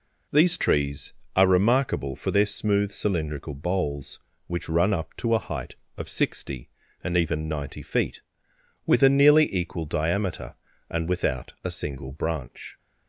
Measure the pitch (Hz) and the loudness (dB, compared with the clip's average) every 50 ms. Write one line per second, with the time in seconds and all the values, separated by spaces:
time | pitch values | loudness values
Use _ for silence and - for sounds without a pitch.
0 | _ _ _ _ _ _ - 143 175 175 - - - - 80 73 71 69 71 71 | _ _ _ _ _ _ 2 2 4 4 2 0 2 2 2 2 2 -2 -4 -6
1 | - - - - - - - 95 95 95 92 90 98 113 123 135 131 - 104 76 | -8 -10 -12 -18 -20 -4 2 2 4 6 4 4 4 4 2 2 0 -2 -4 -4
2 | 69 67 67 - - 98 90 98 104 - - - - 107 101 101 104 98 - - | -4 -6 -6 -4 -4 0 2 2 2 2 0 -2 0 2 2 2 0 -2 -4 -2
3 | - 104 95 85 78 73 76 71 - 80 71 69 73 85 95 95 82 73 71 73 | -2 0 0 0 -2 -2 -4 -6 -6 -8 -8 -4 -2 -2 0 0 0 -2 -4 -6
4 | 69 - - - _ _ _ _ _ - 87 85 - - 82 82 90 104 104 82 | -8 -10 -12 -14 _ _ _ _ _ -4 -4 -4 -2 0 2 2 4 2 2 -2
5 | 80 _ _ - - 113 113 107 - - 78 67 62 - - _ _ _ _ - | -2 _ _ -4 0 0 0 0 0 -4 -4 -4 -4 -8 -14 _ _ _ _ -10
6 | - - - - - - - - - - 69 62 - _ _ _ _ _ _ _ | -6 -4 0 0 0 0 -2 -10 -6 -6 -8 -8 -8 _ _ _ _ _ _ _
7 | - 90 87 87 85 - 82 78 78 78 78 73 71 71 - 76 73 - - 127 | -4 0 2 2 2 2 0 -2 0 -2 -2 -2 -4 -6 -6 -10 -10 -2 -2 -2
8 | 95 64 - - _ _ _ _ _ _ _ _ _ _ _ _ _ - 131 117 | -2 -2 -6 -14 _ _ _ _ _ _ _ _ _ _ _ _ _ 0 4 4
9 | 135 135 139 139 143 147 147 156 156 - - 92 87 - - 87 80 73 - 78 | 6 4 6 6 6 6 6 6 2 2 0 -2 -2 -2 -4 -6 -4 -2 -2 0
10 | 78 82 87 104 104 92 - - 62 60 - _ _ _ _ _ _ _ - 82 | 0 0 0 0 0 -2 -4 -6 -10 -10 -10 _ _ _ _ _ _ _ -4 -2
11 | 82 85 90 - - 80 65 64 - - - _ - 90 - - - 76 69 65 | 0 0 0 0 0 -2 -2 -2 -8 -12 -18 _ -4 -2 -2 -2 -2 -2 -4 -6
12 | 64 65 69 - 78 80 82 73 62 - _ - - - - _ _ _ _ _ | -8 -8 -4 -2 -2 -2 -2 -2 -6 -10 _ -16 -16 -16 -16 _ _ _ _ _
13 | _ | _